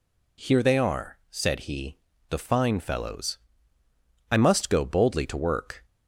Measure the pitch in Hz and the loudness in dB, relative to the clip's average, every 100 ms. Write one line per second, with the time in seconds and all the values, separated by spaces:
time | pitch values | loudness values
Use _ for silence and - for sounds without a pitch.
0 | _ _ _ _ - 131 123 131 117 67 | _ _ _ _ 2 4 4 2 2 -2
1 | - - _ - - 64 - 69 67 - | -6 -16 _ -4 -2 -2 -6 -8 -8 -14
2 | _ _ _ 78 - 120 127 101 - 62 | _ _ _ -8 -2 0 2 -2 -4 -6
3 | 55 50 - - _ _ _ _ _ _ | -6 -8 -10 -12 _ _ _ _ _ _
4 | _ _ _ 113 131 196 - 82 67 87 | _ _ _ 4 4 2 2 0 2 2
5 | 123 82 67 71 82 65 - - _ _ | 2 2 -6 -4 -2 -2 -6 -20 _ _